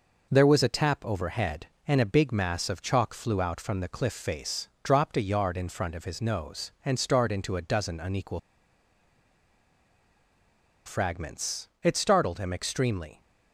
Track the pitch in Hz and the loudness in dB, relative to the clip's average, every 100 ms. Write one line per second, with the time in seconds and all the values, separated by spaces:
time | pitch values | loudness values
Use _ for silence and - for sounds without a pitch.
0 | _ _ _ 131 143 147 131 - 151 - | _ _ _ 8 8 8 4 2 0 0
1 | - 95 87 113 92 78 - _ - 139 | -4 -4 -2 -2 -2 -4 -14 _ 0 2
2 | 107 147 143 110 90 87 - 92 - 131 | 4 4 4 0 0 -2 -4 -6 0 0
3 | 110 - - 101 87 85 - 98 90 - | 0 -4 -2 0 0 -2 -4 -4 -4 -4
4 | 123 - - 78 - - - _ - 139 | -4 -4 -6 -6 -6 -8 -10 _ 2 2
5 | 156 147 98 101 95 87 87 - 87 85 | 2 -2 0 0 0 -2 -6 -4 -6 -6
6 | - 85 113 101 76 - - _ 143 131 | -8 -4 -2 -2 -6 -10 -12 _ -4 -2
7 | - 135 117 101 - 90 82 110 101 82 | 2 2 2 -2 -2 -4 -2 -2 -2 -6
8 | 87 98 - 85 _ _ _ _ _ _ | -4 -6 -4 -10 _ _ _ _ _ _
9 | _ _ _ _ _ _ _ _ _ _ | _ _ _ _ _ _ _ _ _ _
10 | _ _ _ _ _ _ _ _ - - | _ _ _ _ _ _ _ _ -8 -2
11 | 92 85 78 - - - - _ 170 - | -2 -2 -10 -8 -8 -8 -12 _ 0 0
12 | - 190 98 85 92 90 - - 127 95 | 4 4 4 -4 -6 -4 -6 -2 -2 -2
13 | 78 55 _ _ _ | -8 -18 _ _ _